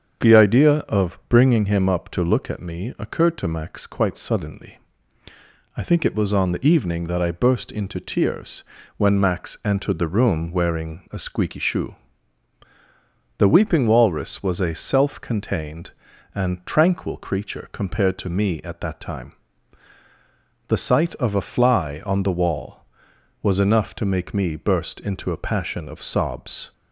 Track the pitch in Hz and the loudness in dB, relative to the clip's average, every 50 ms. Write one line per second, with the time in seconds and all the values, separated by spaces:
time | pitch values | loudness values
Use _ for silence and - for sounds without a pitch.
0 | _ _ _ _ - 113 110 110 107 98 107 127 151 151 143 156 - - 113 101 | _ _ _ _ 6 8 10 10 8 8 6 6 6 6 4 2 -2 0 2 2
1 | 92 85 - - _ _ - 120 131 135 120 110 104 95 104 98 95 95 92 85 | 2 0 -2 -12 _ _ 4 6 6 6 4 2 2 2 2 2 4 2 2 0
2 | - - - 98 85 85 101 131 - - - - 85 87 82 85 95 123 - - | -2 -4 -2 -2 2 2 0 0 0 -6 -10 -8 -8 -8 -6 -6 -6 -8 -6 -8
3 | 110 - - - 165 170 165 - - 85 80 80 78 78 - - - - - - | -10 -8 0 0 2 0 2 -2 -4 -2 -2 -4 -6 -8 -10 -14 -16 -16 -2 -2
4 | 110 98 - - - - 117 95 - 78 - - - - - _ _ _ _ _ | 0 0 0 -6 -4 -2 -2 -2 -2 -6 -12 -14 -18 -20 -20 _ _ _ _ _
5 | _ _ _ _ _ - - - - _ _ _ _ _ _ - 95 - 175 165 | _ _ _ _ _ -20 -20 -20 -20 _ _ _ _ _ _ -8 0 0 0 2
6 | - 113 - 107 107 98 104 98 95 90 87 - - 147 175 151 104 87 85 85 | 2 0 0 0 0 2 2 2 2 2 0 0 2 2 2 2 2 -2 -4 -4
7 | 85 82 87 87 87 87 85 - 120 123 131 - - - - 104 101 92 - 92 | -2 -2 -2 0 -2 -2 -2 2 2 2 2 0 -4 -8 -6 -6 -6 -4 -6 -8
8 | - - - 180 160 101 - 50 - - - - - _ - - - - _ _ | -8 -4 -2 0 0 0 -2 -6 -8 -8 -10 -10 -10 _ -20 -20 -20 -20 _ _
9 | 104 101 101 98 98 95 87 85 - - - - - 107 101 98 - - 95 82 | 2 4 4 4 4 2 2 0 -6 -12 -12 -4 -2 -2 -2 0 0 -2 -2 0
10 | 87 78 85 107 127 117 85 78 82 82 82 90 87 85 85 80 80 80 80 87 | -2 0 2 2 2 4 2 0 -2 -2 -2 0 0 0 -2 -2 -4 -6 -10 -12
11 | - _ - 101 - - _ - 190 - - 73 - - - 101 73 - - _ | -14 _ -10 -10 -10 -6 _ -2 -2 -2 -2 -6 -6 -2 -2 -2 -4 -4 -10 _
12 | _ _ _ _ _ _ _ _ _ _ _ _ - _ _ _ _ _ _ _ | _ _ _ _ _ _ _ _ _ _ _ _ -20 _ _ _ _ _ _ _
13 | _ _ _ _ _ _ _ - 104 98 113 196 214 - - 151 123 107 110 120 | _ _ _ _ _ _ _ 2 4 6 6 6 4 4 2 2 4 4 4 4
14 | 120 101 82 73 69 - - - - 95 90 95 95 85 82 - - - - 135 | 4 4 2 -2 -6 -6 -8 -4 -4 -4 -2 0 -2 -2 -2 -4 -4 0 2 2
15 | 143 143 - - - - 120 104 - - 98 82 78 76 78 82 85 - _ _ | 2 0 -2 -12 -6 -4 -4 -4 -2 -4 -4 -4 -4 -6 -10 -12 -12 -14 _ _
16 | _ _ - - _ _ _ 101 95 90 90 90 _ - - 151 160 185 175 - | _ _ -20 -20 _ _ _ -2 -2 -2 -2 -4 _ -2 2 2 4 4 2 -2
17 | - 80 73 - - - - 98 104 - - - - - - - 101 92 - - | -4 -8 -8 -8 -6 -4 -4 -4 -4 -6 -12 -12 -12 -14 -6 -6 -6 -4 0 0
18 | 98 95 90 - - 90 85 98 107 101 85 71 - 87 85 _ - 82 - _ | 0 0 0 -2 -6 -4 -2 -2 0 -2 -2 -4 -8 -12 -10 _ -8 -8 -8 _
19 | - - 80 67 62 71 - _ _ _ _ _ _ _ _ _ _ _ - _ | -10 -10 -10 -10 -10 -16 -20 _ _ _ _ _ _ _ _ _ _ _ -20 _
20 | _ _ _ _ _ _ _ _ _ _ _ _ _ _ 113 101 - - 127 139 | _ _ _ _ _ _ _ _ _ _ _ _ _ _ 0 0 2 2 2 2
21 | 170 170 - - 135 107 101 101 - - - - 120 127 123 98 80 71 73 - | 2 -2 -4 -4 -4 -2 0 -2 -4 -2 0 2 2 4 2 2 0 -4 -8 -8
22 | - 98 98 98 92 98 90 85 87 85 78 71 71 85 - _ _ _ _ _ | -4 -2 -2 0 0 -2 0 0 0 0 -2 -4 -8 -12 -18 _ _ _ _ _
23 | _ _ _ _ _ _ _ _ - 104 95 92 98 101 110 113 101 - - - | _ _ _ _ _ _ _ _ -2 0 2 2 2 4 4 2 0 -2 -6 -4
24 | 113 98 95 92 87 - - 101 95 85 78 78 _ 104 95 87 82 - - - | -2 0 0 -2 -2 -2 -2 -2 -2 -2 -4 -2 _ 0 0 0 -2 -6 -10 -8
25 | - 104 95 - - 92 85 - - - 113 98 85 - - 87 78 71 73 - | -6 -6 -6 -4 -4 -6 -6 -4 -4 -4 -4 -4 -4 -6 -8 -10 -10 -10 -12 -8
26 | - - - 104 80 69 62 60 - - - - - - _ _ _ _ | -8 -2 -2 -2 -2 -2 -4 -8 -8 -8 -6 -6 -8 -12 _ _ _ _